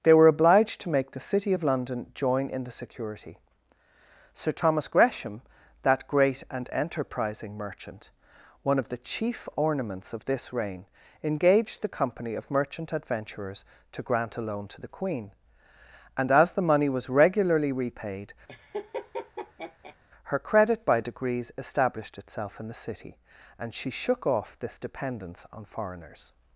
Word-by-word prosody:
they 160 - +9
were 160 0 +11
obliged 170 +8 +6
to - - -4
make 135 -3 0
the 135 - -9
city 200 +7 +1
of 180 -3 0
London 125 -3 -1
join 135 0 0
in 130 -1 -5
the 125 - -11
security. 115 -3 -8 0.9
Sir 155 - -2
Thomas 155 -3 +2
Gresham, 120 - +3 0.4
that 130 0 +3
great 135 -2 +3
and 130 -1 -7
enterprising 110 -9 -4
merchant, 105 -2 -11 0.5
one 140 0 +2
of 130 - -3
the 125 - -5
chief 225 - -2
ornaments 130 -12 -1
of 115 -1 -9
this 135 -2 -2
reign, 100 -6 -5 0.4
engaged 180 +9 +4
the 210 - -1
company 120 - -4
of - - -8
merchant 140 +4 -2
adventurers 105 -9 -6 0.3
to - - -8
grant 115 -1 -1
a 120 - -4
loan 100 -2 -6
to - - -9
the - - -12
queen; 135 - -6 0.9
and 135 0 +2
as 160 +5 +8
the 200 - -1
money 145 -4 +4
was 130 -1 -3
regularly 155 +1 +5
repaid, 110 -6 -6 1.9
her - - -2
credit 220 +1 +4
by 115 - +4
degrees 120 +1 -5
established 125 -6 -1
itself 100 +1 -8
in 110 - -10
the 115 +2 -7
city, - - -10 0.4
and 115 -1 -9
she 130 +4 0
shook 250 - 0
off - - -1
this - - -4
dependence 110 - -8
on 110 - -14
foreigners. 90 -7 -10
130 Hz, 150 wpm, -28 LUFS, 110-155 Hz, 1.9 s, were